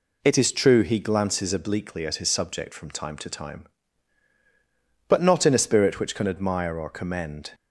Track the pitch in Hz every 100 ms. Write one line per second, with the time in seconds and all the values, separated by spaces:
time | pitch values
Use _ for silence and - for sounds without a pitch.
0 | _ _ 143 139 120 - 139 120 95 113
1 | 110 107 101 - 95 95 82 104 - 82
2 | 78 - 87 - 85 - - - 78 -
3 | 76 76 90 - 73 73 - _ _ _
4 | _ _ _ _ _ _ _ _ _ _
5 | _ - 180 180 160 127 - 107 98 -
6 | 98 - 101 90 98 92 87 82 78 -
7 | 90 90 80 73 - - _